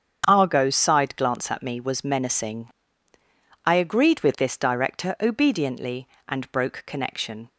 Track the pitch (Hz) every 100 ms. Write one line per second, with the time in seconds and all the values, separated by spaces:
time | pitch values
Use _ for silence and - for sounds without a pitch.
0 | _ _ - 196 185 143 135 - - 151
1 | 139 - 127 113 - - 131 120 123 131
2 | 143 135 127 - 110 113 117 _ _ _
3 | _ _ _ _ _ _ - 175 170 214
4 | 311 330 147 - 131 - 131 123 135 -
5 | 180 - 226 226 294 202 139 123 127 123
6 | 131 _ - 135 127 131 127 - - 143
7 | 127 - - 110 113